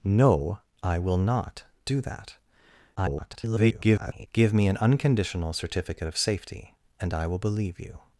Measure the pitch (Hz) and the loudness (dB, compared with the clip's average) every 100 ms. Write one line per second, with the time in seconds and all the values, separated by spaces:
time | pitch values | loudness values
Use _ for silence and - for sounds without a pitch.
0 | 98 104 135 80 73 104 _ _ 92 85 | 2 6 6 4 0 -8 _ _ -2 -2
1 | 92 92 95 120 - - _ _ - 135 | 0 2 2 0 -6 -14 _ _ -4 -4
2 | - - - - _ _ _ _ _ - | -4 -12 -18 -20 _ _ _ _ _ -4
3 | 92 71 - - 117 110 113 110 110 107 | -4 -4 -8 -10 -4 2 2 4 2 2
4 | - - - - 110 107 101 98 110 139 | 0 -12 -6 2 4 4 2 2 2 4
5 | 143 113 90 90 80 80 85 92 - 82 | 2 0 0 -4 -4 -6 -4 -6 -6 -6
6 | 80 - - 98 - - - _ _ _ | -6 -4 -2 -4 -6 -18 -18 _ _ _
7 | 90 82 82 90 107 107 98 85 - - | -4 -2 -4 -2 -2 -2 -4 -6 -14 -16
8 | _ | _